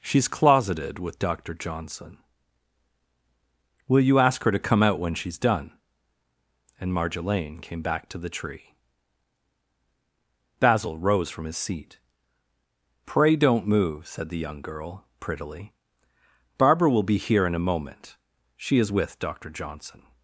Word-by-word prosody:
"She's 135 -2 +2
closeted 130 - +3
with - - -9
Doctor - - -4
Johnson." 80 -1 -10 1.7
"Will 135 +1 +6
you 135 +1 +5
ask 130 -1 +4
her 110 - +4
to 100 - -2
come 110 -2 +4
out 105 -3 +4
when 85 -1 -3
she's 85 0 -6
done?" - - -1 1.0
and 90 - -5
Marjolaine 85 -1 -3
came 85 -1 -10
back - - -4
to - - -10
the 85 0 -8
tree. - - -10 1.8
Basil 80 - +3
rose 95 0 +1
from 80 - -10
his 80 +1 -7
seat. 80 -2 -7 1.1
"Pray 155 +1 +4
don't 130 -8 +3
move," 90 -7 0
said 80 -1 -9
the 85 - -6
young 75 -3 -8
girl, 80 +4 -11
prettily, 75 +8 -9 0.8
"Barbara 160 +5 +6
will 115 -6 +3
be 105 0 +1
here 105 -3 +2
in 90 - -1
a 85 +2 -2
moment. 80 -6 -6 0.4
She 135 - +1
is 110 -3 +1
with 100 -1 -2
Doctor - - -7
Johnson." - - -12
90 Hz, 140 wpm, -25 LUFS, 80-115 Hz, 1.8 s, Will